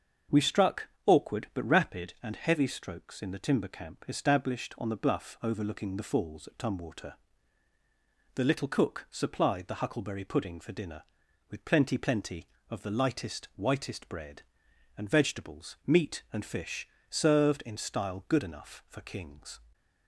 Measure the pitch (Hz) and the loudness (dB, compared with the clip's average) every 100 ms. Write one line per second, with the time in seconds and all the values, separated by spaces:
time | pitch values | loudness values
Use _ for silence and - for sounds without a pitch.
0 | _ _ _ 143 139 - 190 - - _ | _ _ _ 4 4 4 4 2 -12 _
1 | - 160 - 107 - - 113 175 - 90 | 6 6 6 -6 -4 -6 4 4 4 -6
2 | 90 - 113 110 - 160 135 - - 85 | -10 -10 -10 -4 0 2 2 -2 -10 -12
3 | - - 98 95 - 135 101 - 82 76 | -12 -10 -8 -6 2 2 0 -10 -14 -12
4 | - - - 143 135 123 - - 113 107 | -10 -2 2 2 2 -4 -8 -6 -4 0
5 | 139 90 - - 117 107 104 - 101 95 | 0 0 -6 -6 -2 -2 -2 -4 -4 -4
6 | - 135 85 78 - - 117 95 82 - | 0 0 0 -10 -16 -6 -6 -4 -8 -12
7 | 73 - _ _ _ _ _ _ _ _ | -14 -16 _ _ _ _ _ _ _ _
8 | _ _ _ - 127 - 139 - 165 - | _ _ _ 0 2 2 0 2 2 0
9 | - - - - 156 92 92 107 127 - | -14 -4 -4 2 2 2 -6 -6 -4 -4
10 | 104 98 98 147 95 85 - 98 92 76 | -6 -6 -2 -2 -2 -10 -10 -10 -10 -12
11 | _ _ _ _ _ 107 - 160 135 123 | _ _ _ _ _ -16 2 4 4 2
12 | - 113 - 85 - _ _ 107 107 110 | 0 -2 -2 -10 -12 _ _ -8 -4 0
13 | 135 - 110 - - - 107 139 - - | 0 -2 -8 -10 -14 -4 -2 0 -4 -12
14 | - 87 73 73 _ _ _ _ _ - | -10 -10 -10 -16 _ _ _ _ _ -10
15 | 104 156 143 - 82 76 - - - 170 | 2 4 4 -2 -10 -14 -16 -8 4 6
16 | 156 - _ 107 - 98 82 - - _ | 4 -8 _ -6 -4 -8 -6 -10 -12 _
17 | _ - 156 151 147 143 120 107 - 117 | _ 2 4 6 6 2 -6 -8 -6 -4
18 | 98 92 - 160 92 76 - - _ - | -4 -6 0 0 0 -8 -14 -20 _ -14
19 | - 104 80 73 - - - _ _ _ | -10 -10 -10 -14 -18 -18 -20 _ _ _